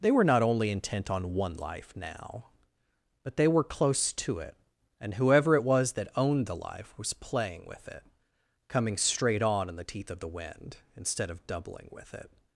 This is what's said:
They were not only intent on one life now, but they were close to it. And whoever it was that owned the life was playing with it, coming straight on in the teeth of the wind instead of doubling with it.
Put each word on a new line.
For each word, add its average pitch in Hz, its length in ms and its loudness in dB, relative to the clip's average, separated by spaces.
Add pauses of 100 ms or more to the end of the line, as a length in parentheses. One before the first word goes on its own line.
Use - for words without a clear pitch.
They 208 100 4
were 262 120 6
not 131 200 6
only 113 280 4
intent 98 380 -4
on 92 240 -2
one 92 220 0
life 78 400 -10
now, - 520 -12 (760)
but - 140 -6
they 156 100 6
were 160 160 6
close - 500 2
to - 260 -4
it. 73 160 -10 (440)
And 104 160 -6
whoever 143 400 6
it 127 80 2
was 131 300 2
that 104 220 -6
owned 135 320 2
the 90 80 -4
life 85 420 -10
was - 160 -6
playing 98 520 -4
with - 220 -14
it, - 160 -14 (640)
coming 113 300 0
straight 110 440 2
on 101 280 2
in 85 60 -10
the 87 80 -10
teeth 98 280 -10
of 90 80 -8
the 82 80 -8
wind 82 500 -12 (180)
instead 101 360 -4
of 85 160 -14
doubling - 440 -8
with - 220 -16
it. - 160 -14 (260)